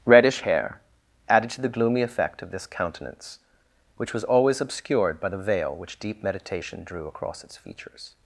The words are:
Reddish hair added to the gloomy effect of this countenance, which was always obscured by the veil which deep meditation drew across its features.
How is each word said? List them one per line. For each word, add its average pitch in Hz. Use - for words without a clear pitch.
Reddish 120
hair 78
added 110
to -
the 127
gloomy 117
effect 117
of 92
this 92
countenance, -
which -
was 113
always 127
obscured 107
by 98
the 95
veil 92
which 87
deep 107
meditation 92
drew 87
across -
its -
features. -